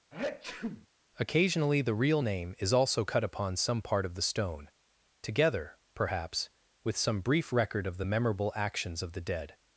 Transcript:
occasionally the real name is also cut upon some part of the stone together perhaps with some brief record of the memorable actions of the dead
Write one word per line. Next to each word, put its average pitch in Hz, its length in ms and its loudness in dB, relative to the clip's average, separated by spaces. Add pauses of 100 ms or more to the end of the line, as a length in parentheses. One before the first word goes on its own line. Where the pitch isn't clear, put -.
(1160)
occasionally 151 640 2
the 117 120 2
real 143 280 4
name 95 400 -2
is 98 140 2
also 127 320 4
cut 117 200 2
upon 98 320 -2
some 117 260 0
part 101 240 0
of 90 100 -6
the 92 60 -6
stone 82 480 -4 (520)
together 117 560 0 (180)
perhaps 92 540 -2 (340)
with 110 140 -2
some 107 240 0
brief 143 320 2
record 110 320 0
of 90 120 -4
the 92 80 -4
memorable 104 520 0
actions 101 460 -4
of 85 120 -6
the 87 80 -6
dead 82 340 -4 (200)